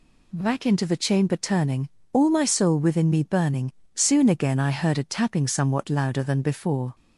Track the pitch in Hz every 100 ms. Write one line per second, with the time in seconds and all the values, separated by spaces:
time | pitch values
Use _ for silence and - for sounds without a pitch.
0 | _ _ _ 170 202 262 254 196 175 170
1 | - 196 190 175 - 190 143 131 143 -
2 | - 254 311 320 277 - 185 156 160 165
3 | 160 156 147 190 156 135 127 - - -
4 | - 285 254 165 139 135 139 139 160 147
5 | 139 - 226 170 135 - 135 135 - 143
6 | 135 131 135 139 135 139 175 139 127 -
7 | _